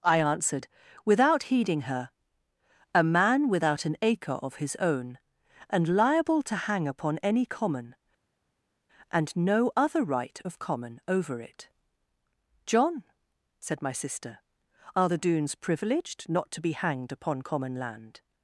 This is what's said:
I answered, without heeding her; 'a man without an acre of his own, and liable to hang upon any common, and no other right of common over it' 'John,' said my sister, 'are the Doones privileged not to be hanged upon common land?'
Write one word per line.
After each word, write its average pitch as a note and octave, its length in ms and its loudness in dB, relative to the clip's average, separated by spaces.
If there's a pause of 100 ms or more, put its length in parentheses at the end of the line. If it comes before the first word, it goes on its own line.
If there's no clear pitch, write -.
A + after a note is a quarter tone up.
I E3 160 6
answered, D3 480 0 (380)
without C4 380 4
heeding F#3+ 380 2
her; B2+ 280 -6 (880)
'a E3+ 80 8
man G#3 460 4
without D#3 360 2
an D#3 160 -2
acre A3 380 0
of - 160 -8
his C#3+ 220 -4
own, B2+ 420 -2 (500)
and E3+ 260 2
liable D#4 480 2
to - 120 -4
hang F#3 320 -2
upon D3+ 320 -4
any A3+ 260 0
common, B2+ 500 -6 (1160)
and D#3+ 260 -2
no G#3 400 2
other D4+ 280 2
right C3 400 -4
of F3 160 -10
common A#2+ 480 -8
over E3 340 -2
it' - 280 -18 (960)
'John,' C#4 380 2 (560)
said - 220 -6
my C3+ 100 -4
sister, - 460 -10 (580)
'are F#3 140 2
the E3+ 80 2
Doones D#3+ 420 0
privileged - 720 -2
not E3+ 220 0
to E3 100 -10
be E3 100 -2
hanged C#3 400 -4
upon C3+ 300 -4
common C3 340 -4
land?' A2+ 480 -10 (220)